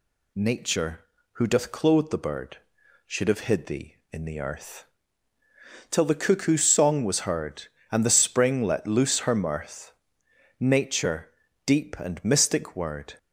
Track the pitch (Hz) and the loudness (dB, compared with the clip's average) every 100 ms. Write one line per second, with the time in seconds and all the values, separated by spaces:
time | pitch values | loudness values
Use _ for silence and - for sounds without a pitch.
0 | _ _ _ 98 107 120 - 95 82 82 | _ _ _ -2 -2 -2 -2 -2 -2 -6
1 | _ _ _ - 117 120 - - 156 160 | _ _ _ -2 2 2 0 0 4 4
2 | 156 - 76 69 64 - _ _ _ _ | 2 -4 -4 -6 -10 -18 _ _ _ _
3 | _ - 104 101 - 98 - 71 - _ | _ -2 0 0 0 -2 -2 -10 -10 _
4 | _ 80 80 76 69 71 - - - _ | _ -10 -8 -8 -8 -8 -14 -18 -20 _
5 | _ _ _ _ _ _ - - - - | _ _ _ _ _ _ -20 -20 -2 0
6 | 156 151 - 196 - 160 - - 147 147 | 2 0 2 0 2 2 4 4 4 4
7 | 107 - - 82 78 - - _ _ 113 | -2 -2 -2 -4 -4 -10 -20 _ _ 0
8 | 113 - - - 127 135 104 76 - 107 | 4 4 4 2 2 2 0 0 0 0
9 | 135 - - 113 82 76 - - - _ | 2 0 0 0 0 -4 -8 -18 -20 _
10 | _ _ _ _ _ _ 127 135 135 - | _ _ _ _ _ _ 2 2 2 -2
11 | 92 82 - _ _ _ - 147 - - | -2 -4 -10 _ _ _ 0 2 0 -10
12 | 90 85 104 143 - 156 - 92 82 73 | -8 -4 0 2 2 0 -4 -8 -6 -8
13 | 71 - _ | -12 -20 _